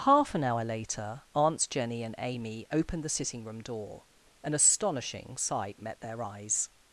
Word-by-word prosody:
Half 280 +1 +7
an 170 -7 0
hour 115 -2 +1
later 110 +1 -5
Aunts 155 +1 +4
Jenny 120 -4 -3
and 110 -2 -8
Amy 115 -3 -6
opened 160 +2 -1
the - - -5
sitting 125 -5 -2
room 110 0 -11
door, 110 -3 -10 0.4
an 150 +2 -2
astonishing 150 - +5
sight 100 0 -2
met 110 +1 -10
their 115 0 -8
eyes. 105 -1 0
115 Hz, 165 wpm, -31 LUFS, 110-145 Hz, 0.4 s, Half